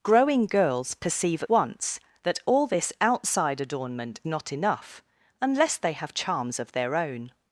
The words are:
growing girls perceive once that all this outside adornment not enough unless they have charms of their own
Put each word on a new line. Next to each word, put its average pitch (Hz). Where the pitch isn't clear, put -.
growing 247
girls 139
perceive 170
once -
that 175
all 277
this 185
outside 175
adornment 123
not 160
enough 156
unless 269
they 165
have 233
charms 123
of 120
their 127
own 127